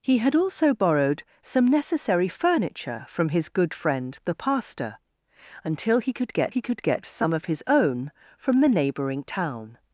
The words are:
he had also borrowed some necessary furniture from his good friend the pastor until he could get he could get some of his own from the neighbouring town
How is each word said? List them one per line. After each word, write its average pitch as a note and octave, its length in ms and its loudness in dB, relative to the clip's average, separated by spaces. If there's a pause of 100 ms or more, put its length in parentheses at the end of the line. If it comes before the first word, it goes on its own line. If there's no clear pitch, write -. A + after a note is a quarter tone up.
he C4 160 2
had B3+ 180 2
also D#4+ 380 2
borrowed D3+ 500 2 (180)
some B3 260 2
necessary B3 600 0
furniture F3+ 800 -2
from D#3+ 220 -2
his D#3 200 0
good F3 240 0
friend C3 520 -2
the E3+ 100 -2
pastor A3 640 -4 (680)
until A3 360 0
he A#3 140 -2
could - 200 -4
get - 240 0
he B3 140 -4
could - 200 -4
get - 240 0
some E3 260 -2
of D#3+ 140 -2
his D#3+ 220 -4
own C#3+ 440 2 (260)
from B3 220 2
the D4 80 6
neighbouring C#3 560 0
town A#2 540 -6 (160)